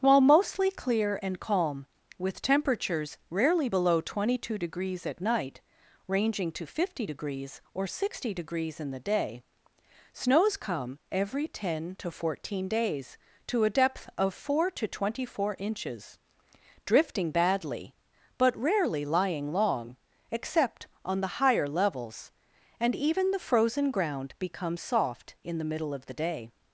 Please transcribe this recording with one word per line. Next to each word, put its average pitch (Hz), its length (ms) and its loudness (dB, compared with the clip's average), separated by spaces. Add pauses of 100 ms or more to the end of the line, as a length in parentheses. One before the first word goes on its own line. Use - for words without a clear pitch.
While 269 200 8
mostly 370 500 6
clear 214 480 0
and 185 220 -4
calm, 156 440 0 (320)
with 185 240 -4
temperatures 233 760 0 (120)
rarely 277 380 2
below 180 380 2
twenty 233 380 -2
two 214 180 -4
degrees 180 480 -4
at 156 160 -6
night, 180 400 -2 (440)
ranging 196 460 0
to 156 140 -8
fifty 302 400 -4
degrees 139 560 -6 (120)
or 190 140 -4
sixty - 460 -4
degrees 165 480 -4
in 143 100 -4
the 131 80 -6
day, 131 420 -2 (720)
snows 339 460 4
come 139 420 -4 (140)
every 202 340 -2
ten 170 520 -4
to 175 120 -6
fourteen 185 560 -4
days 196 500 -2 (300)
to 233 160 2
a 214 60 4
depth 262 480 2
of 196 180 2
four 311 360 0
to - 180 -4
twenty 220 400 -4
four 202 300 -4
inches, 160 600 -8 (680)
drifting 196 460 2
badly, 156 640 0 (420)
but 254 200 4
rarely 247 480 2
lying 156 480 0
long, 135 420 0 (340)
except - 600 -2 (160)
on 190 160 0
the 190 180 -6
higher 226 300 4
levels, 147 640 -2 (480)
and 240 160 0
even 359 340 0
the 381 80 -2
frozen 240 540 2
ground 143 480 -2
becomes 175 400 -4
soft 151 640 -2
in 165 140 -4
the 156 120 -2
middle 151 240 -4
of 135 120 -10
the - 80 -10
day. 147 360 -4 (240)